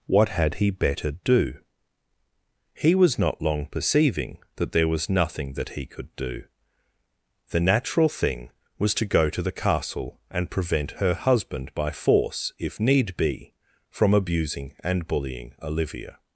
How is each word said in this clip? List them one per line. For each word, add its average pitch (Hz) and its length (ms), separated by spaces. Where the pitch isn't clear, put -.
What 104 240
had 78 260
he 104 140
better 76 420
do? 80 480
He 170 220
was 180 240
not 85 220
long 76 260
perceiving 80 720
that 87 160
there 82 160
was 80 220
nothing 78 440
that 69 160
he 71 160
could - 300
do. 62 280
The 85 100
natural 110 500
thing 60 400
was 104 160
to 110 100
go 85 240
to - 120
the 87 100
Castle 71 680
and 90 180
prevent 80 440
her 92 200
husband 80 600
by 76 160
force, - 680
if - 220
need 120 380
be 73 360
from 101 240
abusing 82 600
and 90 240
bullying 64 540
Olivia. 76 560